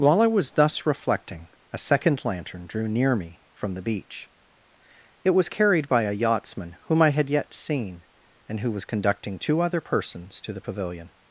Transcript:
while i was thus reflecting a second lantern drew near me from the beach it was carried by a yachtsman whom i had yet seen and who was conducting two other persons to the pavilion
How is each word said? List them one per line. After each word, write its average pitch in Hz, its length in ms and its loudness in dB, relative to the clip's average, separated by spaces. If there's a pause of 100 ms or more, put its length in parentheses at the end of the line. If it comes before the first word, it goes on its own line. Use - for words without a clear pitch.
while 147 180 6
i 226 60 6
was 220 240 2
thus - 380 2
reflecting 98 600 -2 (220)
a - 60 -6
second - 480 2
lantern 90 400 -4
drew 110 220 -4
near 123 280 2
me 82 280 -8 (100)
from 98 220 -6
the 92 80 -8
beach - 480 -6 (920)
it 185 60 2
was 180 180 4
carried 185 400 2
by 120 180 4
a 104 60 0
yachtsman 104 720 -2
whom 165 180 4
i 151 80 6
had 139 180 0
yet 143 240 -2
seen 98 520 -2 (440)
and 110 120 -4
who 117 100 -2
was 101 120 -4
conducting 101 540 -2
two 156 240 0
other 170 180 -2
persons 92 640 -4
to 107 120 -8
the 98 60 -8
pavilion 90 520 -8 (200)